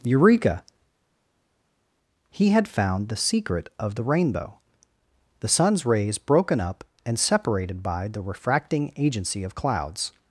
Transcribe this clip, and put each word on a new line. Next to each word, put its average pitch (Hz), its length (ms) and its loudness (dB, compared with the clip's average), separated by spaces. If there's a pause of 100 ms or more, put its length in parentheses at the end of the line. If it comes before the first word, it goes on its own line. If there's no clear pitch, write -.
Eureka! 135 600 4 (1700)
He 202 180 2
had 208 180 4
found 98 420 -2
the 120 80 -6
secret 208 520 -2 (100)
of 107 160 -4
the 117 80 -4
rainbow 139 560 -2 (800)
the 110 80 -4
sun's 180 360 2
rays 107 340 0
broken 160 400 2
up 92 240 -6 (220)
and 117 140 -4
separated 92 640 -2
by 92 260 -4
the 104 140 -8
refracting 139 720 -2
agency 107 480 -4
of 92 100 -10
clouds! 82 580 -6 (180)